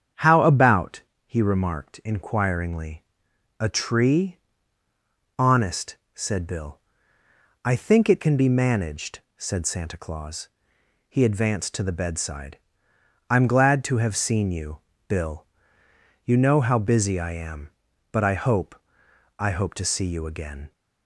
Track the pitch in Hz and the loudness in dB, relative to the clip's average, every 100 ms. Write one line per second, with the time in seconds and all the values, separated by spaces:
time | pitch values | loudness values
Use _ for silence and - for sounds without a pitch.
0 | _ - 156 165 151 131 127 98 - - | _ 0 4 6 6 6 6 4 0 -14
1 | _ _ _ 117 101 95 92 78 - - | _ _ _ 0 0 0 -2 -4 -10 -14
2 | 110 107 - 107 98 87 87 82 80 78 | -8 -8 -4 -2 0 -2 -4 -6 -8 -12
3 | _ _ _ _ _ _ 110 - - 117 | _ _ _ _ _ _ -4 -4 -2 2
4 | 127 151 190 - _ _ _ _ _ _ | 4 2 0 -8 _ _ _ _ _ _
5 | _ _ _ - 127 127 101 - - - | _ _ _ 0 2 4 2 -4 -12 -18
6 | _ - - 98 87 85 73 - _ _ | _ -14 -6 -4 -4 -8 -10 -16 _ _
7 | _ _ _ _ _ _ 120 127 - 220 | _ _ _ _ _ _ -4 -4 2 2
8 | 214 185 160 139 131 127 127 113 82 76 | 4 2 2 2 2 2 2 0 -4 -8
9 | - - _ _ - 95 82 92 80 87 | -14 -16 _ _ -6 -4 -4 -6 -8 -10
10 | - 80 76 82 - _ _ _ _ _ | -10 -10 -10 -14 -16 _ _ _ _ _
11 | _ - 120 101 110 101 - - 95 85 | _ 0 2 2 -2 -2 -6 -6 -6 -4
12 | 87 80 - 71 69 - _ _ _ _ | -4 -4 -8 -10 -14 -20 _ _ _ _
13 | _ _ _ 123 123 123 135 143 - 123 | _ _ _ 2 4 4 4 2 0 0
14 | 113 101 - 110 98 85 76 76 _ _ | 0 -2 -2 0 0 -4 -8 -12 _ _
15 | _ 95 80 78 _ _ _ _ _ _ | _ -2 -2 -8 _ _ _ _ _ _
16 | _ _ - 120 135 147 117 120 101 117 | _ _ 0 2 4 4 2 0 2 2
17 | 101 90 85 85 80 78 76 _ _ _ | 2 -2 -4 -8 -10 -12 -16 _ _ _
18 | _ 110 101 95 135 104 82 - _ _ | _ -2 0 0 0 -2 -2 -16 _ _
19 | _ _ _ - 101 82 92 - 95 - | _ _ _ -6 -4 -2 -4 -4 -6 -4
20 | 92 85 80 78 76 71 73 _ _ _ | -4 -4 -8 -10 -12 -12 -16 _ _ _